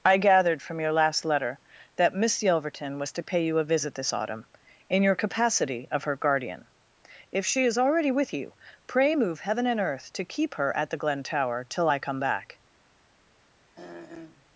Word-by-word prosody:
"I 190 0 +7
gathered 185 -6 +5
from 165 -1 -7
your 155 0 0
last 155 0 +3
letter 145 -4 -1 0.4
that 175 +1 +3
Miss 225 +3 +1
Yelverton 150 -7 -1
was 140 -1 -5
to 170 - -7
pay 175 -2 -1
you 160 0 +1
a - - +2
visit 155 -2 -1
this 135 0 -2
autumn, 110 +1 -5 0.4
in 190 +1 +3
your 195 0 +5
capacity 205 - 0
of 145 - -2
her 145 -1 -1
guardian. 135 - -1 0.7
If 195 +1 -2
she 260 +6 +3
is 235 -1 +1
already 285 +4 +3
with 275 +1 0
you, - - -7 0.3
pray 275 +5 +3
move 200 - 0
heaven 220 +5 -1
and 240 -3 +1
earth 140 -9 -4
to 190 - -5
keep 305 - -4
her 140 -1 -1
at 150 0 -2
The 165 - -3
Glen 145 -2 -2
Tower 125 -4 -2
till 160 +6 0
I 145 - +3
come 135 -1 -5
back. 135 - -3
160 Hz, 185 wpm, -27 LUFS, 140-205 Hz, 0.7 s, I